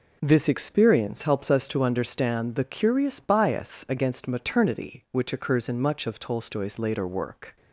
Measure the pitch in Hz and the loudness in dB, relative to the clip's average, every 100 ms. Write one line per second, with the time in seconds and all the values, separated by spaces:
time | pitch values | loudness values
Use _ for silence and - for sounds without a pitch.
0 | _ _ 143 151 - 135 - - 226 147 | _ _ 4 6 6 0 0 4 6 6
1 | 104 - 156 139 - 135 - 139 127 123 | 2 -4 0 0 2 0 2 0 0 0
2 | 120 - 123 117 117 117 127 - 220 254 | -2 -2 -2 0 -4 -4 -6 0 0 2
3 | 277 - - 214 196 113 - - - 131 | -2 -4 0 2 4 0 -6 -12 -6 -2
4 | 131 123 - 123 - 240 196 110 - - | 0 -2 -4 -6 -2 2 2 0 -8 -14
5 | _ 127 123 135 - 127 - 120 139 151 | _ -4 -2 -6 0 -2 0 -2 -2 -2
6 | 117 - - 117 - 107 98 - 110 107 | -6 -8 -6 -6 -4 -6 -6 -4 -4 -2
7 | 92 92 - - - _ _ | -4 -4 -6 -10 -20 _ _